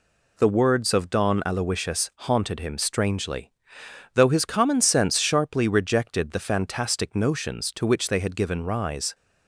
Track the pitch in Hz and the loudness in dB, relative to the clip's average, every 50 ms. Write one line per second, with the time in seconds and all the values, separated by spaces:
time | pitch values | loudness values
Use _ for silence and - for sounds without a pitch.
0 | _ _ _ _ _ _ _ _ 120 107 101 113 127 131 127 127 113 - - 98 | _ _ _ _ _ _ _ _ 2 4 4 4 4 4 2 2 0 2 0 0
1 | 90 90 - 110 101 101 101 101 - 92 92 95 92 90 92 - - 90 80 - | 0 2 0 2 2 2 2 0 0 -2 -2 -2 0 -2 -2 -2 -4 -4 -4 -4
2 | - - _ _ - - 123 117 101 - 92 78 82 80 73 71 - - - - | -4 -6 _ _ -2 0 0 0 0 -2 -6 -6 -6 -8 -6 -4 -6 -4 -2 0
3 | 104 101 98 95 - - 69 62 - _ _ _ _ _ - - - - - - | 0 0 -2 -2 -4 -6 -8 -8 -10 _ _ _ _ _ -20 -20 -20 -20 -20 -20
4 | - _ _ 123 131 127 147 160 - - - 208 233 285 294 254 - - - 143 | -20 _ _ 4 6 6 4 0 -2 -2 0 0 2 2 2 2 2 4 4 2
5 | 104 90 - - - - - 151 151 - - 131 120 110 98 107 95 - 117 113 | 2 2 0 0 0 2 2 0 0 0 0 0 0 4 4 2 2 4 0 0
6 | 120 _ - 95 82 76 - 92 - - 107 98 95 - - - 120 - - - | 0 _ -2 -4 -4 -2 -4 -8 -4 -2 0 0 0 -2 -4 -6 -4 -4 -2 -4
7 | 95 - - 101 107 135 156 - - - 64 58 - - - - 120 110 123 120 | -4 -4 -2 0 0 0 0 -2 -6 -8 -8 -6 -8 -8 -6 -4 0 0 0 0
8 | - - 107 92 95 95 87 - 101 85 90 85 85 87 107 117 107 82 73 69 | 0 -2 -2 -2 -2 -4 -2 -2 -2 -2 -2 -4 -4 -4 -4 -4 -4 -4 -4 -6
9 | - - - _ _ _ _ _ _ | -6 -8 -10 _ _ _ _ _ _